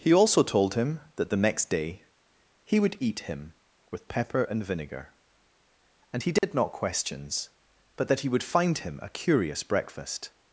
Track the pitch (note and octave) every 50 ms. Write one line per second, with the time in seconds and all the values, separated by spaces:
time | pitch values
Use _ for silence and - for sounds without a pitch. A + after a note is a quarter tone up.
0 | - D#3+ E3 F#3 G#3 G#3+ - F3 C3+ - - G#2 G2 F#2+ G2 A2+ A#2+ C#3+ D#3 D#3
1 | - - _ - F2 - G#2 G2 G2+ A2 - - - - - E2 D#2 E2 F#2 -
2 | _ _ _ _ _ _ _ _ _ _ _ _ _ - G#3 G#3+ G#3 F#3+ - -
3 | C3 A2+ G#2+ - - - D#2+ C#2+ D2 D#2 - _ _ _ _ _ _ _ - -
4 | - _ - B2+ A#2+ - - C3+ B2 - G#2+ A2 G2+ F#2 F#2+ E2 D2+ C#2 B1+ C2+
5 | C#2+ - _ _ _ _ _ _ _ _ _ _ _ _ _ _ _ _ _ _
6 | _ _ - B2 - F3 D#3 - - E3 D3+ C3 G#2+ - - - - F#2+ F2+ -
7 | - - C#2+ C#2 C#2+ D2 - - - - _ _ _ _ _ _ _ _ _ -
8 | C3+ - C#3 - - C3+ B2 A#2+ - - - E3+ F3 F3+ D#3+ - - E2+ D2 A#1
9 | A1+ - _ - - - D#3+ A#2+ F#2 D2+ C#2+ - - _ G#2 F#2+ - - - -
10 | C#2+ - - - - - _ _ _ _